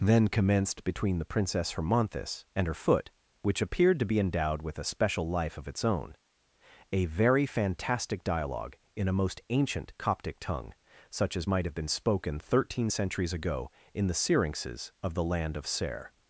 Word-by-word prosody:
Then 110 +1 +7
commenced 100 -2 +3
between 90 0 0
the 80 - -6
Princess 90 -5 0
Hermonthis 110 +6 0
and 95 - +2
her 80 - -2
foot - - +2 0.3
which 100 -1 +1
appeared 180 -3 +5
to 120 - +2
be 110 +1 +2
endowed 80 -5 0
with 80 -1 -7
a - - -5
special 80 - +1
life 85 -2 -2
of - - -11
its - - -5
own - - 0 0.7
a 95 -1 +2
very 120 - +4
fantastic 105 -1 -1
dialogue 75 -5 -3 0.2
in 100 -3 0
a 95 +1 +2
most 95 -1 -1
ancient 135 +2 0
Coptic - - -2
tongue, - - -6 0.4
such - - -1
as 90 +2 -2
might 95 -2 +2
have 85 - -4
been 80 -1 -5
spoken 75 0 0
thirteen 120 - +1
centuries 95 -4 -1
ago 85 -3 -3 0.2
in 100 -2 +1
the 90 - 0
syrinxes 75 0 +1
of 95 -4 -3
the 85 - 0
land 85 -2 -1
of 75 - -7
Ser. - - -3
95 Hz, 175 wpm, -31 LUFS, 80-105 Hz, 0.7 s, Then